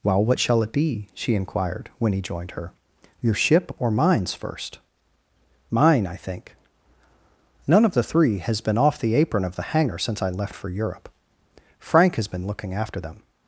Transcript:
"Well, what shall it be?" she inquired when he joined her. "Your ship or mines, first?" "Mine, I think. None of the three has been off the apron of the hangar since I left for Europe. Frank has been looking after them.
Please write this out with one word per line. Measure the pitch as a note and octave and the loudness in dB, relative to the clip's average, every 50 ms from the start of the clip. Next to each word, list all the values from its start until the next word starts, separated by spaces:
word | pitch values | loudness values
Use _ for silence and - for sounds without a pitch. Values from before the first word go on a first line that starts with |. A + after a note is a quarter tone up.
| - | 2
"Well, | G#2 F#2+ G2 G#2+ | 2 2 2 2
what | A#2 B2+ - | 2 0 0
shall | - - A#2+ A#2 A2 | 0 0 2 0 0
it | G#2+ | 0
be?" | - C#3 D#3+ D#3+ A#2+ G#2+ G2+ _ _ | -2 -2 -2 -2 -2 -6 -8 _ _
she | - - - A2+ | -8 -2 0 0
inquired | G2 F#2+ - - G2 F#2 F2 F2+ - - - _ _ | 0 -2 -2 -4 -4 -4 -4 -6 -8 -12 -14 _ _
when | A#2+ G#2+ F#2+ | 0 0 0
he | G2 | 0
joined | F#2 - F#2+ E2+ F2 F2 | -4 -6 -8 -8 -8 -8
her. | - - F2 E2+ _ _ _ _ _ _ - _ _ _ | -8 -10 -10 -10 _ _ _ _ _ _ -20 _ _ _
"Your | - A#2 G#2 | 0 0 0
ship | - - - D3+ F3+ - - - _ | 0 2 4 4 2 2 -2 -8 _
or | B2+ A#2 | -2 0
mines, | G#2+ A2+ C#3+ F3+ F3 A2+ F#2 - - | 2 2 2 2 2 2 0 -4 -6
first?" | - - F2 E2 - - - - - _ _ _ _ _ _ _ _ _ _ _ _ _ _ _ _ _ _ | -8 -10 -10 -10 -10 -14 -16 -16 -20 _ _ _ _ _ _ _ _ _ _ _ _ _ _ _ _ _ _
"Mine, | A2+ A2+ C#3 E3 D#3 B2 G2+ | 2 4 6 6 6 4 0
I | E2+ F2+ | -2 -6
think. | - - F#2+ F#2 - _ - - _ _ _ _ _ _ _ _ _ _ _ _ _ _ _ _ _ _ _ _ _ _ | -8 -8 -8 -10 -10 _ -20 -20 _ _ _ _ _ _ _ _ _ _ _ _ _ _ _ _ _ _ _ _ _ _
None | - D3+ G#3 A#3 | 4 4 4 4
of | G3+ - | 4 2
the | B2+ A2+ | 0 -2
three | - - E3+ E3 B2+ G#2 F#2 | 2 2 4 4 4 2 0
has | - - A2+ G#2+ | -2 -2 -4 -2
been | - A2 G#2 | 0 0 2
off | A2+ C3+ D3+ - - | 4 2 2 2 0
the | - A2+ A2 | -2 0 2
apron | C3+ E3 - - G#2 F#2+ | 2 2 2 0 -2 -2
of | F2+ F2 | -2 -4
the | - - | -6 -8
hangar | - - D#3+ D#3+ A#2 E2+ E2+ | -2 0 0 0 0 -2 -4
since | - - G#2+ - G2 | -4 -4 -4 -2 -2
I | F#2 | -4
left | F2+ F#2 G#2 - - | -2 -4 -6 -6 -8
for | - - F#2+ | -10 -8 -6
Europe. | F2+ G2 A2 G2 - - _ - _ _ _ _ _ _ _ _ _ - _ _ _ _ | -4 -4 -4 -4 -6 -8 _ -20 _ _ _ _ _ _ _ _ _ -20 _ _ _ _
Frank | - - - D#3+ F3+ F#3 F#3 | -6 4 4 6 6 6 2
has | - G#2 | 0 -4
been | - - F2+ F2+ | -4 -6 -6 -6
looking | G2 G#2 - - F#2+ F#2 | -6 -6 -6 -6 -6 -4
after | G2+ A2 - - G2 | -4 -6 -4 -6 -8
them. | E2+ D#2+ D#2+ G2+ _ _ _ _ _ | -8 -10 -12 -16 _ _ _ _ _